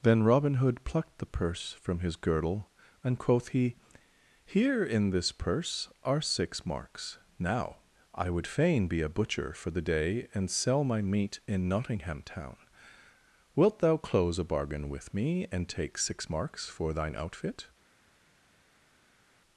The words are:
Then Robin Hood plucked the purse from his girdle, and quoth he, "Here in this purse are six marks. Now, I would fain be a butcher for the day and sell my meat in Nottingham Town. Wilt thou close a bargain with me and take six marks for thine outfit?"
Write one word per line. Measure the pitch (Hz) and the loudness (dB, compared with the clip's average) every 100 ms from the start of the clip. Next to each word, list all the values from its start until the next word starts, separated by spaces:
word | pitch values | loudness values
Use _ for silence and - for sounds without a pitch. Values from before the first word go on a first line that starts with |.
Then | 120 113 | 8 8
Robin | 110 131 143 | 8 6 4
Hood | 135 131 123 | 4 2 2
plucked | - 160 - - | -2 -2 -2 -10
the | - | -6
purse | - 85 87 - | -2 -2 -2 -10
from | - - 87 | -8 -4 -2
his | 87 | -2
girdle, | 80 92 80 80 101 - _ - _ | -2 0 2 0 -4 -8 _ -20 _
and | 127 123 | -2 0
quoth | - 123 - | 2 2 2
he, | 131 123 - _ - _ _ _ _ | 0 0 -2 _ -20 _ _ _ _
"Here | - 190 262 254 | -2 2 2 0
in | 175 110 101 | 0 2 4
this | 92 - | 2 0
purse | - - 113 175 - - _ | -2 -2 -2 -2 -8 -10 _
are | - 147 | -2 -2
six | - - 87 - | 0 -2 -2 -4
marks. | 90 69 - - - - _ _ | -6 -6 -8 -14 -14 -14 _ _
Now, | 90 117 - - _ _ _ | -2 -2 -4 -10 _ _ _
I | - 90 | -4 -2
would | 87 - | -2 -2
fain | - 165 147 87 | 2 4 4 2
be | 85 | 0
a | 76 | 0
butcher | - - - 67 | 0 -2 -2 -4
for | - 90 | -6 -4
the | 85 | -2
day | 82 80 80 113 - | 0 2 2 -2 -4
and | 107 92 | -4 -2
sell | - - 139 | 0 0 2
my | 139 110 | 2 0
meat | 98 104 98 - - | 2 2 0 -4 -4
in | 95 92 | 0 2
Nottingham | 95 - - 87 73 | 0 0 -4 -4 -10
Town. | - - 69 - _ - - - - _ _ _ _ | -10 -12 -12 -14 _ -20 -20 -20 -20 _ _ _ _
Wilt | - 202 - | 4 4 4
thou | 165 160 | 2 2
close | - 101 87 85 | 2 2 4 0
a | |
bargain | 80 76 71 73 71 | -2 -2 -2 -4 -6
with | 69 - | -8 -6
me | 98 131 175 - | -4 -2 -2 -2
and | 90 87 | -4 -4
take | - 76 - | -4 -4 -4
six | - 87 - | -4 -6 -4
marks | 80 127 - - | -4 -4 -8 -14
for | - 80 | -4 -2
thine | 80 78 | -2 -4
outfit?" | 58 82 - - - - _ _ _ _ _ _ _ _ _ _ _ _ _ _ _ _ _ _ | -4 -8 -6 -8 -8 -16 _ _ _ _ _ _ _ _ _ _ _ _ _ _ _ _ _ _